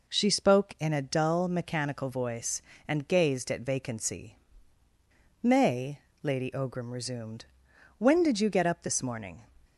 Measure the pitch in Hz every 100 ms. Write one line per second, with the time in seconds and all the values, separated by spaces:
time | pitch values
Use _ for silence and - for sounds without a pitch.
0 | _ - 208 - 196 196 196 - 156 151
1 | 135 160 156 170 180 175 - 160 147 139
2 | 135 127 123 117 - - - - - 151
3 | 139 180 156 131 - 127 123 135 - 110
4 | - 87 107 - _ - - _ _ _
5 | _ _ _ _ 233 269 233 123 135 147
6 | _ _ 151 131 127 135 131 127 120 123
7 | 120 120 110 113 - _ _ _ - _
8 | 233 330 330 202 214 185 170 170 - -
9 | 127 113 95 82 - _ _